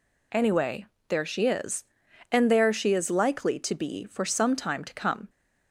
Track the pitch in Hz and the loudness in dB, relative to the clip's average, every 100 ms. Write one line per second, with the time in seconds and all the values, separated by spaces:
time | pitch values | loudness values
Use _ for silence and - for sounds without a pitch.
0 | _ _ _ 220 233 170 131 120 - _ | _ _ _ 0 2 2 0 -6 -14 _
1 | _ 165 160 - 240 214 - - _ _ | _ -2 -2 0 0 0 -4 -10 _ _
2 | _ - - 240 240 226 220 220 208 190 | _ -20 0 2 6 6 4 2 2 2
3 | 175 180 233 285 170 147 - 160 151 95 | 2 2 2 0 -2 -2 -6 -4 -4 -6
4 | 202 - 190 - 233 254 175 143 147 - | -10 -6 -4 0 0 0 -4 -6 -8 -6
5 | 190 - - _ _ _ _ | -4 -4 -10 _ _ _ _